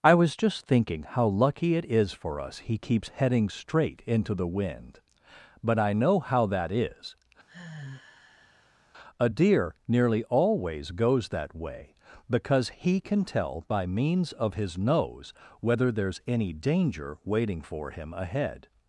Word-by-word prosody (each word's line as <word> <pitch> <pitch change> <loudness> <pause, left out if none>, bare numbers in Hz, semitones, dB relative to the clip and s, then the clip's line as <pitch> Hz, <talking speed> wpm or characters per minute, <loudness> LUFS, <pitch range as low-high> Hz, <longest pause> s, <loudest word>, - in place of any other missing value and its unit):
"I 155 +2 +11
was 170 -4 +4
just 220 -3 0
thinking 110 - +2
how 120 - +1
lucky 135 +11 +3
it 170 - -1
is 110 -6 +2
for - - -7
us - - -9
he 110 -2 -4
keeps 110 -2 -1
heading 125 -6 +2
straight 155 - -2
into 110 -2 0
the 90 -2 -2
wind. 85 -10 -6 0.6
But 115 0 +2
I 105 -2 +3
know 180 - +4
how 125 -6 +2
that 95 -5 -2
is. - - -3 2.0
A 120 - +5
deer 175 - +3
nearly 120 -1 +3
always 90 - +1
goes 115 +3 +2
that - - -6
way, - - -12 0.3
because 130 -5 +2
he 180 - 0
can 205 +1 0
tell 85 - -4
by 100 -3 -2
means 150 - 0
of 110 -5 -2
his 100 -5 -5
nose 95 - 0 0.3
whether 120 +3 +2
there's 100 -5 -3
any 115 -7 0
danger 80 - -1
waiting 100 -5 -1
for 75 -1 -9
him 80 0 -12
ahead." 90 -1 -5
110 Hz, 150 wpm, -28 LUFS, 95-135 Hz, 2.0 s, I